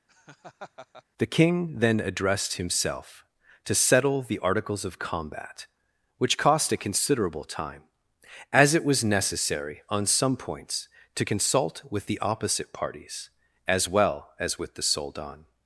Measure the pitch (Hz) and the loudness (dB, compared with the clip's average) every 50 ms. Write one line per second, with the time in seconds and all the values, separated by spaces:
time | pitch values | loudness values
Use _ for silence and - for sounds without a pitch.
0 | _ _ _ _ _ - 143 _ _ 170 _ _ 202 - _ - 131 _ _ 123 | _ _ _ _ _ -20 -20 _ _ -20 _ _ -18 -18 _ -20 -20 _ _ -20
1 | _ _ _ - - - - - 160 170 175 175 175 165 147 117 113 113 113 107 | _ _ _ -4 -2 0 4 4 4 6 4 0 -2 -4 0 2 4 4 4 2
2 | 90 95 92 92 95 95 98 98 - - - - 90 87 - - - 82 71 65 | 0 -2 -4 -2 0 0 0 0 -2 -6 -4 -6 -4 -2 -2 -2 -2 -2 -4 -6
3 | - - - - _ _ _ _ _ _ - _ _ - 107 - - - 135 127 | -10 -16 -20 -20 _ _ _ _ _ _ -20 _ _ -2 0 2 4 6 6 6
4 | 131 139 139 139 127 - 110 90 - 92 95 107 104 - 104 98 - 95 - _ | 6 4 0 0 -2 -4 -4 0 2 2 2 2 0 -2 -6 -4 -6 -8 -8 _
5 | - - - 85 78 73 - - - - - - - _ _ _ _ _ _ _ | -8 -6 -4 -4 -6 -6 -10 -12 -14 -14 -16 -18 -20 _ _ _ _ _ _ _
6 | _ _ _ _ 131 123 - - - 147 151 156 - - 113 - - 107 95 - | _ _ _ _ 0 0 0 4 4 4 4 4 2 0 0 -2 -2 -4 -2 -2
7 | - - 143 120 101 87 80 76 71 - - - 80 69 69 76 _ _ _ _ | 0 0 0 0 0 -2 -2 -6 -10 -10 -8 -8 -8 -8 -10 -14 _ _ _ _
8 | _ _ _ _ _ - - - - _ - 131 143 143 156 165 - 147 139 113 | _ _ _ _ _ -20 -20 -20 -8 _ 6 6 6 6 6 2 2 2 2 2
9 | 113 107 104 98 - - 85 - - - 82 76 71 73 76 - _ - 104 104 | 2 2 2 2 2 0 -2 -2 -2 -2 -2 -4 -4 -8 -10 -12 _ -4 -4 -2
10 | 104 98 - - 135 131 131 - - - 78 71 - - - - - _ _ - | 0 0 2 2 2 2 0 -2 -4 -10 -10 -10 -8 -8 -8 -8 -8 _ _ -20
11 | - _ _ - 110 - 110 101 - - - 135 147 165 - - - 131 104 101 | -20 _ _ -4 -2 -2 0 0 0 2 2 2 2 0 -6 -10 -12 -6 -6 -6
12 | - - 107 - - 101 110 - 107 98 - - - _ - - - 71 69 73 | -2 -4 -4 -2 0 -2 -2 -2 -2 -2 -2 -4 -4 _ -6 -6 -6 -6 -6 -12
13 | 73 - - - - - _ _ _ _ _ _ _ - 92 95 90 87 87 104 | -14 -14 -14 -14 -14 -16 _ _ _ _ _ _ _ 0 0 2 0 2 4 4
14 | 104 87 71 73 - - _ - 90 82 - - 85 78 _ - - - - - | 4 4 2 -4 -12 -18 _ -4 -4 -4 -2 -6 -8 -8 _ -6 -2 -2 -2 -2
15 | 73 71 - 78 76 71 69 76 80 _ _ _ _ | -4 -8 -10 -10 -12 -12 -14 -16 -20 _ _ _ _